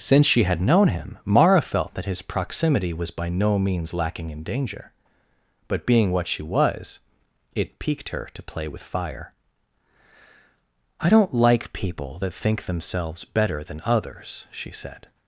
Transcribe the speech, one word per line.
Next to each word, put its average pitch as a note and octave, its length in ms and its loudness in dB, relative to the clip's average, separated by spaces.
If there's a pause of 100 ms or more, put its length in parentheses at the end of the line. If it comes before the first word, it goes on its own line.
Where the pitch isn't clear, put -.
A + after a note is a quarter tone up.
Since C#3+ 220 6
she - 200 4
had F2 180 0
known E3+ 240 4
him, E2 380 -4
Mara D3+ 360 6
felt D#2+ 320 -2
that F#2 160 -4
his F#2 140 -4
proximity F#2+ 680 0
was E2+ 200 -4
by F2 180 -4
no G2+ 300 2
means F#2 340 -2
lacking E2 380 -4
in D2+ 100 -10
danger; A#2 500 -6 (760)
but F#2+ 180 -2
being A#2 240 4
what F2+ 180 0
she - 140 -6
was, G2+ 600 -2 (520)
it G2+ 240 -4
piqued - 320 -6
her A#1 240 -6
to - 80 -12
play - 260 -8
with D2 140 -10
fire. E2 500 -8 (1700)
"I D#3+ 80 2
don't G#3 260 6
like A#2 360 4
people D2 480 -6
that F#2 140 -4
think - 340 -2
themselves E2+ 580 -4
better F#2+ 360 0
than D#2 240 -10
others," - 680 -2
she - 180 -12
said. - 380 -10 (180)